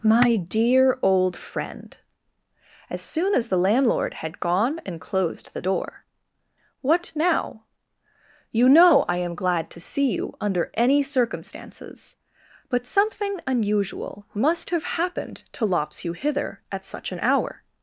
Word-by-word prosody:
"My 230 +2 +5
dear 235 +7 +3
old 185 -1 +3
friend!" - - -8 0.9
as - - -1
soon 375 +5 +1
as 235 -1 +1
the 185 - +1
landlord 225 +8 +2
had 160 0 -7
gone 215 - 0
and 170 -4 -7
closed 185 -1 -3
the - - -5
door, 190 +1 -3 0.8
"what 330 +6 +1
now? 310 -9 0 0.9
You 240 +3 +4
know 335 +2 +8
I 175 - +1
am 175 -1 -3
glad 175 -3 -1
to 170 - -9
see 275 +5 +1
you - - -5
under 195 -4 -1
any 265 +5 +3
circumstances, 260 -4 -3 0.5
but 245 -1 -1
something 400 +1 +1
unusual 210 -4 -2
must 310 +11 +2
have 340 -3 -2
happened 360 +2 -4
to 230 - -2
lops 180 -4 -1
you 170 - -2
hither 285 - -3
at - - -6
such - - -4
an - - -6
hour." - - 0
235 Hz, 140 wpm, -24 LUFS, 185-285 Hz, 0.9 s, know